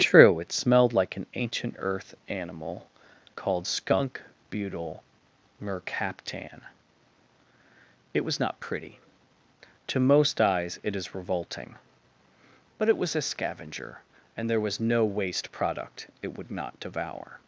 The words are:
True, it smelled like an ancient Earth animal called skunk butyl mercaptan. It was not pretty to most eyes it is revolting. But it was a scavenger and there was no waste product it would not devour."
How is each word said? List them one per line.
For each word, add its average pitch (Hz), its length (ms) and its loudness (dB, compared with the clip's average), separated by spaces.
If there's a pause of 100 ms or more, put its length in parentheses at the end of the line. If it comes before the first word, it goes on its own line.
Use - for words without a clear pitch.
True, 110 380 10
it 85 120 -8
smelled 123 420 4
like 92 220 2
an - 200 -8
ancient - 440 -6
Earth 95 360 -6 (120)
animal 85 600 -8 (480)
called 90 320 -2
skunk - 560 -2 (280)
butyl 87 540 -6 (580)
mercaptan. 92 1000 -8 (1500)
It 147 100 0
was 151 160 -4
not - 220 -4
pretty - 360 -8 (920)
to 131 100 -2
most 143 400 4
eyes 90 460 2
it 101 100 -2
is 95 180 -6
revolting. 90 580 -6 (1080)
But 214 100 2
it 214 80 4
was - 200 -4
a 151 40 0
scavenger 78 760 -8 (400)
and 113 120 -4
there 113 120 2
was 107 180 -2
no 113 260 4
waste 98 460 -4
product - 560 -6 (160)
it 98 140 -8
would 107 140 -12
not 80 280 -8
devour." 82 540 -8 (160)